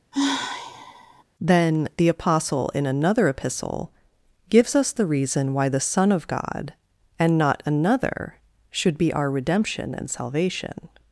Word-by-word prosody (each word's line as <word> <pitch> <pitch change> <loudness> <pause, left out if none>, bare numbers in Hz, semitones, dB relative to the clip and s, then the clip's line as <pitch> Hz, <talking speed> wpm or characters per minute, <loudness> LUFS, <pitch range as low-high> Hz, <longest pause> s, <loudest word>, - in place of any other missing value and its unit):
Then 165 -4 +3
the 170 -1 +4
Apostle 160 -5 0
in 140 0 -1
another 145 +9 +2
epistle - - -5 0.6
gives 240 +3 +6
us 280 -2 +3
the 225 -4 0
reason 135 -2 -1
why 135 0 +1
the 135 0 0
Son 190 +8 +3
of 175 -6 0
God, - - -6 0.5
and 165 -1 +4
not 145 -3 +2
another, 160 - 0 0.3
should 175 -7 0
be 165 -2 +1
our 145 -2 -1
redemption 165 +11 -2
and - - -9
salvation. 155 +9 -4
160 Hz, 130 wpm, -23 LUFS, 140-185 Hz, 0.6 s, gives